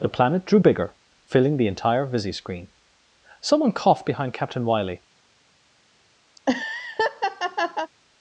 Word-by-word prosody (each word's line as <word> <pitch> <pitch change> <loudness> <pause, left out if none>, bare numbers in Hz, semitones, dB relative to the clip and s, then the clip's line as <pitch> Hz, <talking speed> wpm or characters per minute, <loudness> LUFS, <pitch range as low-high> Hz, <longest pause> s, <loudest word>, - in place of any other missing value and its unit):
The - - 0
planet 170 +9 +2
drew 210 - +6
bigger, 185 -5 +4 0.3
filling 135 +3 +3
the 120 -4 +3
entire 115 +7 0
visi 120 -8 -3
screen. 90 +1 -10 0.7
Someone 295 -7 +3
coughed 195 - +3
behind 135 -4 -3
Captain 125 +1 -5
Wiley. 105 -6 -1
125 Hz, 100 wpm, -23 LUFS, 105-165 Hz, 0.7 s, drew